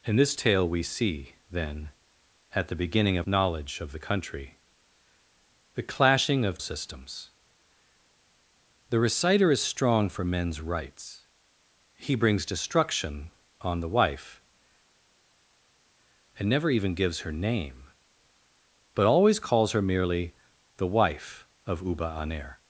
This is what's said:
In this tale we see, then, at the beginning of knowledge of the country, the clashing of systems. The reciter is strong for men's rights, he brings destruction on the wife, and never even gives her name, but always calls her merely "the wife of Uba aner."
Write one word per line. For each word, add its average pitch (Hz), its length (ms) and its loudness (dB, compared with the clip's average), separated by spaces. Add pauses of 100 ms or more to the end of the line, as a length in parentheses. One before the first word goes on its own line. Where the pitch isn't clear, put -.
In 104 120 0
this 135 200 4
tale 95 320 4
we 85 140 0
see, 82 540 -4 (160)
then, 76 380 -6 (640)
at 95 140 0
the 92 60 -4
beginning 92 440 2
of 85 80 -2
knowledge 92 540 0
of 73 140 -10
the 80 120 -14
country, 78 520 -6 (1160)
the 123 80 -6
clashing 135 600 2
of 92 180 -2
systems. - 720 -12 (1600)
The 117 80 2
reciter 175 520 2
is 135 120 2
strong 113 480 2
for 92 140 -6
men's 87 360 -2
rights, - 600 -8 (720)
he - 200 -2
brings 107 300 2
destruction 80 840 -2 (320)
on 87 180 -2
the 82 80 -4
wife, 87 540 0 (2000)
and 101 100 -2
never 147 220 2
even 98 240 0
gives 87 260 0
her 82 120 -8
name, 85 520 -4 (1120)
but 104 100 4
always 190 340 6
calls 110 340 2
her 107 100 2
merely 90 520 0 (440)
"the 92 100 0
wife 92 580 0 (200)
of 87 160 -4
Uba 82 360 -4
aner." 76 380 -6 (140)